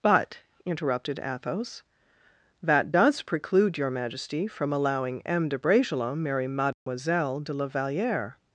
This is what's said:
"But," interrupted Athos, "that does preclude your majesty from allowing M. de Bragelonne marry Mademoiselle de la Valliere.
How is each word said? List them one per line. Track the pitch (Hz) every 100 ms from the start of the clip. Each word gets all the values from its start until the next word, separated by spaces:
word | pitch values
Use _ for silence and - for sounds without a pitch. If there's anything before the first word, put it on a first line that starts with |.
"But," | 208 175 - - _ _
interrupted | 180 160 147 127 - 139
Athos, | 139 127 123 170 240 - _ _ _ _ _ _ _ _
"that | 160 147 -
does | 170 247 285
preclude | - 160 - 190 208 156
your | 139
majesty | 127 123 123 - 147 208
from | - 143
allowing | 143 139 135 127 127
M. | - 170 156
de | 139
Bragelonne | 151 220 262 135 120 147
marry | 156 135 131
Mademoiselle | 135 139 131 - 127 147 170 143 135
de | 151
la | 143 139
Valliere. | 135 135 147 240 165 107 - _